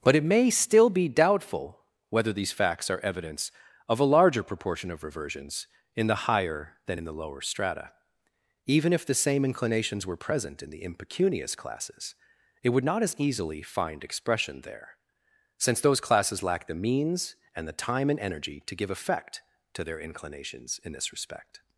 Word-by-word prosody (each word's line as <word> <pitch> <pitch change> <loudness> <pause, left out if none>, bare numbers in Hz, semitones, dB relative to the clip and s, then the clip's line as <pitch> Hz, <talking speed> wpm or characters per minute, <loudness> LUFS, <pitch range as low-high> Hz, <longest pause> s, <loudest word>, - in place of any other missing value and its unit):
But 130 +3 +7
it 155 - +5
may 220 +9 +6
still 225 0 +8
be 185 -4 +2
doubtful 185 +6 +2 0.3
whether 110 0 +1
these 100 -2 -2
facts - - 0
are - - -1
evidence 85 -6 -4 0.4
of 115 +2 +1
a 140 - +6
larger 145 - +7
proportion 95 - -6
of 85 -3 -10
reversions 70 -1 -7 0.3
in 110 -1 +1
the 110 -2 +1
higher 75 +2 0
than 90 -3 -4
in 85 - -9
the 80 - -9
lower 75 -3 -10
strata, - - -3 0.7
even 155 +6 +4
if 170 0 +2
the 135 - 0
same 140 0 +4
inclinations 110 -6 -1
were 90 -2 -5
present 70 -1 -4
in 70 - -13
the 75 - -14
impecunious 180 - -2
classes, - - -9 0.5
it 125 - +2
would 130 +2 +3
not 220 +9 +1
as 200 - 0
easily 105 - -2
find 80 -3 -5
expression 65 - -2
there; - - -16 0.6
since 125 -2 +3
those 140 -4 +5
classes - - +2
lack - - -2
the - - -6
means 140 - -1 0.2
and 80 -1 -7
the 75 - -7
time 130 +4 0
and 145 +1 +1
energy 75 -6 -6
to - - -8
give - - -4
effect - - -4 0.3
to - - -6
their - - -8
inclinations 70 -1 -9
in - - -10
this - - -4
respect. - - -11
115 Hz, 175 wpm, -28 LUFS, -, 0.7 s, still